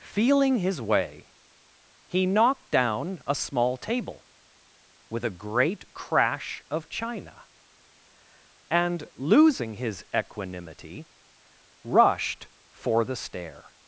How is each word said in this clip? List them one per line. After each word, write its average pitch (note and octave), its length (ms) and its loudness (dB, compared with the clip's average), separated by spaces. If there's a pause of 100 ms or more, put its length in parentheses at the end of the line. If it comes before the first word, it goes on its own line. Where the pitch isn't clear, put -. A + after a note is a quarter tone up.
Feeling C4+ 560 2
his F3+ 240 0
way, F#2+ 500 0 (720)
he F#3 200 0
knocked A3 460 0
down C3 560 0
a C#3+ 80 -2
small B2+ 420 0
table D#3 480 -6 (880)
with A2+ 120 -4
a A#2 60 -2
great G#2+ 640 -2
crash - 800 -2
of - 180 -6
china, A3 560 -10 (1200)
and, F3 460 0
losing E3+ 600 4
his G#2 320 -6 (100)
equanimity, F#2 960 -6 (760)
rushed B2+ 640 2 (240)
for A#2 320 2
the B2 140 -4
stair. E2+ 580 -12 (120)